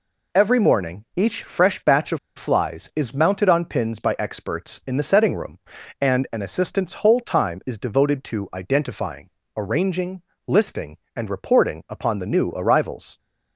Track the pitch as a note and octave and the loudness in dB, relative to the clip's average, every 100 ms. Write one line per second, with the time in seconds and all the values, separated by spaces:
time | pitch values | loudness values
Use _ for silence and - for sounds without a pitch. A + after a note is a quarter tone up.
0 | _ _ _ F#3 G3+ B3 F#3+ A2 E2+ F#2 | _ _ _ 0 4 4 4 4 0 -10
1 | _ - A3 - - - F#3 - - C#3 | _ 0 0 -2 -8 2 2 2 2 2
2 | - D#3 _ - - A2+ D#2+ E2 - - | 2 -6 _ -12 0 0 0 -6 -8 -4
3 | A#2+ C3+ E3 G3+ F#3+ E3+ F3 C#3 A2+ A2 | -4 0 0 4 4 4 2 -2 -2 -2
4 | A2+ G#2+ G#2 - - E2+ - - - B2+ | -2 -2 -6 -6 -6 -6 -8 -12 -4 -4
5 | D3 G3+ G#3+ F#2+ D2 D#2 _ - - - | 2 4 4 -2 -8 -12 _ -20 -20 -2
6 | C#3 B2+ C3+ A2 G2 - F3+ - F3+ - | 2 2 0 -4 -4 -2 0 0 -4 0
7 | G#3+ A#3+ - D#3+ G2+ F2 - A2 B2 A#2+ | 4 4 2 0 0 -4 -8 -6 0 2
8 | C#3+ C#3+ - G#2+ G2+ F#2+ F#2 C#3 C#3+ - | 2 0 -2 -6 -4 -8 0 0 0 -6
9 | F#2 C#2+ D2 _ _ - G2 C3 F#3+ E3+ | -6 -8 -18 _ _ -8 -2 0 0 -2
10 | F3+ F#3 _ _ - D#3+ G#3+ - D2+ D#2 | -6 -8 _ _ 0 2 2 -4 -8 -14
11 | _ - G#2 F#2+ - B3 A#2 D#2 - A2 | _ -8 -6 -6 2 4 4 -2 -12 -4
12 | B2 G#2 F#2+ E3+ G2+ F2+ G2 C#3 G#2+ C2 | -2 -2 -2 0 -2 -2 2 2 0 -10
13 | - - _ _ _ | -14 -20 _ _ _